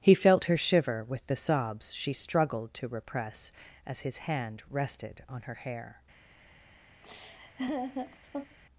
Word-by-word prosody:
He 195 - +11
felt 190 -1 +7
her 170 0 +3
shiver 140 -9 +4
with 125 +1 -8
the 135 - 0
sobs 120 -7 +2
she 140 - -1
struggled 135 -6 +1
to 130 - -5
repress 115 -1 -4 0.3
as - - -7
his 135 - -5
hand 120 -9 -5
rested 130 -7 -4
on 125 -3 -11
her 120 - -9
hair. 120 -1 -11
130 Hz, 125 wpm, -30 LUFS, 115-150 Hz, 0.3 s, He